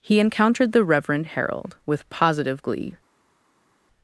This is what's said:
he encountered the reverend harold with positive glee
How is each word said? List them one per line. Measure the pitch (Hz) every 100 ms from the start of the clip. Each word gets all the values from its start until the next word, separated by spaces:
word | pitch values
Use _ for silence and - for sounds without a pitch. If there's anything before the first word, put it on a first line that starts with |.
he | - 208
encountered | 214 - 220 233 247
the | 233
reverend | 185 147 - 147 160
harold | - - - - -
with | - 147 -
positive | - 165 151 135 135
glee | - 110 - - _ _ _ _ _ _ _ _ _ _